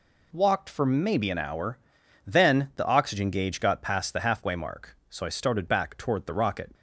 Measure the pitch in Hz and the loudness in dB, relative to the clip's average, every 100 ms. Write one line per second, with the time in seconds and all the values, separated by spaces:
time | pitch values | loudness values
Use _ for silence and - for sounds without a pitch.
0 | _ _ _ 160 196 190 - - 135 135 | _ _ _ 2 2 2 -4 0 2 2
1 | 196 165 101 87 71 80 98 127 _ _ | 2 0 0 -2 -4 -4 -4 -6 _ _
2 | _ _ - 156 175 135 139 - - 131 | _ _ 0 4 6 4 0 -4 2 2
3 | 139 101 101 95 95 - 104 92 - 98 | 2 -2 -2 -2 -4 0 -2 -2 -4 -4
4 | - - 117 107 98 87 80 - - _ | -4 -2 -2 -2 -4 -4 -8 -12 -18 _
5 | _ - 85 - 135 107 85 101 85 - | _ -10 -8 -4 -2 -2 0 -2 -2 -8
6 | - 101 - 82 110 - 85 - | -4 -4 -4 -2 -2 -2 -14 -16